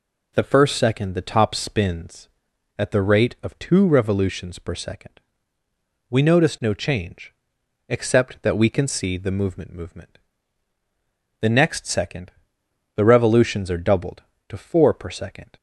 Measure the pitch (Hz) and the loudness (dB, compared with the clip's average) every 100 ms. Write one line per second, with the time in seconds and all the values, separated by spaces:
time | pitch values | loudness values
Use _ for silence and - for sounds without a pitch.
0 | _ _ _ - - 135 143 - 117 - | _ _ _ -4 2 2 2 2 -2 -2
1 | 98 90 - 113 107 - - - 98 85 | -6 -8 -2 0 0 -2 -6 -2 -2 -4
2 | 82 - - _ _ _ _ - 104 107 | -12 -20 -20 _ _ _ _ -8 -4 -2
3 | 95 104 123 - - _ - 175 196 139 | 2 2 2 -2 -14 _ 2 4 6 2
4 | 107 98 95 - 87 - - 90 - - | 2 0 0 -4 -14 -12 -10 -10 -10 -14
5 | - _ _ _ _ _ _ _ _ _ | -18 _ _ _ _ _ _ _ _ _
6 | _ 127 147 170 160 - 113 101 - 127 | _ 0 4 4 2 0 -4 -4 -4 -6
7 | 80 - - _ _ _ _ _ _ 120 | -6 -16 -20 _ _ _ _ _ _ -10
8 | - 131 127 - 107 98 113 - 139 - | 0 0 0 -4 -4 0 0 0 -4 -4
9 | 95 92 95 95 98 - - 87 82 85 | -6 -6 -4 -4 -4 -6 -16 -14 -16 -16
10 | 82 _ _ _ _ _ _ _ _ _ | -20 _ _ _ _ _ _ _ _ _
11 | _ _ _ _ 110 117 156 - - - | _ _ _ _ 0 2 0 -2 -8 -6
12 | 87 - 95 _ _ _ _ _ _ - | -6 -12 -18 _ _ _ _ _ _ 2
13 | 107 120 117 117 113 104 92 87 90 98 | 6 6 6 4 2 -2 -6 -4 0 0
14 | 87 - _ _ _ - _ 170 139 - | -2 -16 _ _ _ -18 _ 4 4 2
15 | 95 - 98 - 90 _ | -8 -12 -14 -16 -20 _